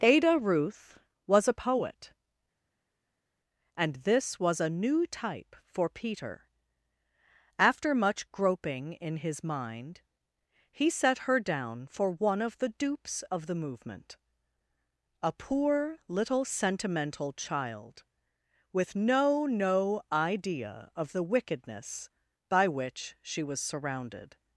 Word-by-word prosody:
Ada 315 Hz, +7 st, +8 dB
Ruth 185 Hz, -, 0 dB, 0.3 s
was 205 Hz, +3 st, +7 dB
a 245 Hz, -, +6 dB
poet, 250 Hz, +1 st, -2 dB, 1.6 s
and 160 Hz, -5 st, +1 dB
this 245 Hz, +6 st, +3 dB
was 175 Hz, -2 st, +2 dB
a 160 Hz, -, +2 dB
new 245 Hz, -, +1 dB
type -, -, -8 dB
for 175 Hz, -3 st, -1 dB
Peter; 220 Hz, +3 st, -8 dB, 1.1 s
after 300 Hz, -3 st, +6 dB
much 205 Hz, -4 st, +1 dB
groping 165 Hz, -7 st, -1 dB
in 160 Hz, -1 st, -6 dB
his 160 Hz, -2 st, -4 dB
mind 140 Hz, 0 st, -7 dB, 0.7 s
he 300 Hz, +3 st, +2 dB
set 260 Hz, -5 st, +2 dB
her 260 Hz, -, +7 dB
down 130 Hz, -, -4 dB
for 195 Hz, +8 st, -1 dB
one 200 Hz, +3 st, +1 dB
of 230 Hz, -1 st, -2 dB
the 255 Hz, 0 st, -1 dB
dupes 285 Hz, +6 st, -3 dB
of 180 Hz, -4 st, -5 dB
the 175 Hz, -2 st, -3 dB
movement 135 Hz, -7 st, -10 dB, 1.1 s
a 165 Hz, -1 st, 0 dB
poor 290 Hz, -, 0 dB
little 230 Hz, +9 st, 0 dB
sentimental 160 Hz, -, -1 dB
child, 130 Hz, -10 st, -6 dB, 0.7 s
with 185 Hz, +1 st, -1 dB
no 275 Hz, +7 st, +4 dB
no 200 Hz, -3 st, +2 dB
idea 160 Hz, -, -2 dB
of 160 Hz, -4 st, -5 dB
the 185 Hz, -, -1 dB
wickedness 160 Hz, -, -3 dB, 0.4 s
by 190 Hz, +1 st, +6 dB
which 130 Hz, -7 st, -4 dB
she 160 Hz, -, -4 dB
was 140 Hz, -2 st, -4 dB
surrounded. 130 Hz, -8 st, -6 dB
185 Hz, 115 wpm, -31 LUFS, 150-235 Hz, 1.6 s, Ada